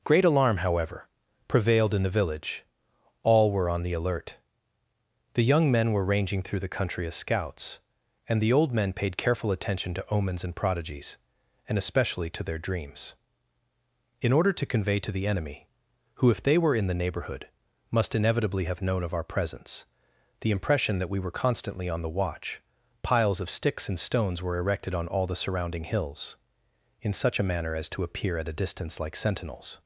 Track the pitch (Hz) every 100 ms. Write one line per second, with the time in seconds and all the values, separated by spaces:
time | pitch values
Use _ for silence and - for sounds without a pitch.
0 | - 160 185 143 131 95 90 87 80 -
1 | - _ _ _ - 127 107 113 107 101
2 | 95 104 90 78 - - _ _ _ _
3 | _ _ 117 113 107 98 87 87 87 85
4 | 87 87 - - _ _ _ _ _ _
5 | _ _ _ - 117 147 156 120 113 104
6 | 92 101 98 98 - 98 92 - 92 -
7 | 85 - - 110 78 - - - _ _
8 | _ _ - 110 110 131 156 117 98 -
9 | 101 - 123 120 107 92 - 95 95 90
10 | - 107 98 90 87 - 98 87 78 73
11 | - - _ _ _ _ - 107 - 135
12 | 120 - 82 - 85 80 87 92 71 -
13 | - - _ _ _ _ _ _ _ _
14 | _ _ 117 135 185 - - 117 101 104
15 | - 95 98 98 78 69 _ _ _ _
16 | _ - 123 110 139 165 165 117 95 87
17 | 90 85 78 69 - _ _ _ _ 117
18 | - 117 110 113 104 95 87 90 95 92
19 | 87 85 80 - 85 - - - - _
20 | _ _ _ _ 110 101 - 143 - 98
21 | 90 98 90 - 127 117 - 90 90 85
22 | 82 85 92 - - - _ _ _ _
23 | - 120 107 92 - - 113 - - 92
24 | - 123 101 87 90 87 90 101 - 87
25 | 85 95 92 87 - 92 85 85 80 110
26 | 73 71 - - _ _ _ _ _ _
27 | 107 98 127 - 95 87 82 80 78 -
28 | 87 - 98 82 80 78 95 - 82 -
29 | 80 - 110 98 85 62 - -